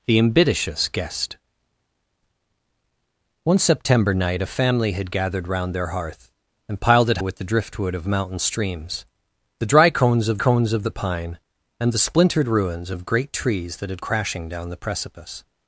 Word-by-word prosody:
THE 115 -2 +5
AMBITIOUS 115 +10 +3
GUEST - - -5 2.1
One 180 +4 +4
September 125 - +3
night 90 0 -1
a 95 - -2
family 125 -4 +1
had 95 0 -6
gathered 95 -1 -3
round 90 -1 -3
their 90 -1 -3
hearth, 85 -3 -8 0.4
and 100 -2 -8
piled 120 0 +5
it 115 - 0
with 95 0 -5
the 95 - -8
driftwood 100 -2 -2
of 90 0 -7
mountain 95 -2 -2
streams, 90 -6 -3 0.5
the 115 - -3
dry 155 +7 +8
cones 120 -5 +2
of 110 -2 -1
cones 120 -1 +2
of 110 -3 -1
the - - -2
pine, 85 -3 -6 0.4
and 120 0 +2
the 115 -2 +4
splintered 160 -5 +3
ruins 90 -5 -1
of 90 -1 -8
great 125 +5 -1
trees 90 - -3
that 100 - -7
had 95 -1 -9
crashing 95 -7 -3
down 85 0 -8
the 90 - -10
precipice. - - -8
100 Hz, 165 wpm, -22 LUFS, 90-120 Hz, 2.1 s, dry